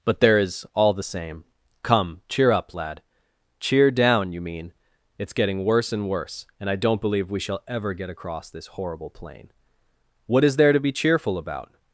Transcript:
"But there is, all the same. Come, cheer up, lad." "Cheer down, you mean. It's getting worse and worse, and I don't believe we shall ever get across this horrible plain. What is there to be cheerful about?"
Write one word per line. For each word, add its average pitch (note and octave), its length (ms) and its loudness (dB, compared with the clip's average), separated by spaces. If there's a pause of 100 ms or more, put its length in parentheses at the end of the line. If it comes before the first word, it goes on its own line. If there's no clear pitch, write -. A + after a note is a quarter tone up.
"But A2+ 140 0
there A2 200 6
is, F#2+ 340 -2
all G#2 200 4
the G2 100 -6
same. E2+ 420 -10 (380)
Come, F2+ 480 0
cheer C3 220 2
up, F#2+ 220 -2
lad." E2+ 280 -8 (580)
"Cheer C3+ 320 4
down, A#2+ 400 2
you F2 80 -8
mean. E2 320 -8 (460)
It's - 160 -8
getting G2 320 0
worse A2+ 260 0
and G#2 160 -4
worse, F#2 380 -6 (120)
and G2 120 -6
I G2 60 0
don't A2 260 0
believe G2+ 280 -2
we G2 120 -4
shall G2 260 -6
ever G#2 260 -6
get F2+ 140 -8
across E2+ 420 -10
this - 180 -14
horrible E2 420 -8
plain. - 420 -18 (760)
What C3 200 4
is C3+ 100 2
there D3 160 6
to C#3+ 80 4
be C#3 140 -2
cheerful D#3 440 0
about?" D2+ 360 -10 (200)